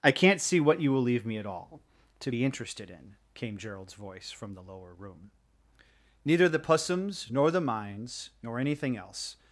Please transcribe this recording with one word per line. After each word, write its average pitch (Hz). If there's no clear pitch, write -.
"I 143
can't 185
see -
what 156
you 139
will 135
leave 120
me 110
at 104
all, 95
to 131
be 120
interested 120
in," 90
came 110
Gerald's 98
voice 95
from 101
the 92
lower 92
room. 92
"Neither 170
the 160
Pussums, 180
nor 139
the 180
mines, 110
nor 117
anything 139
else." -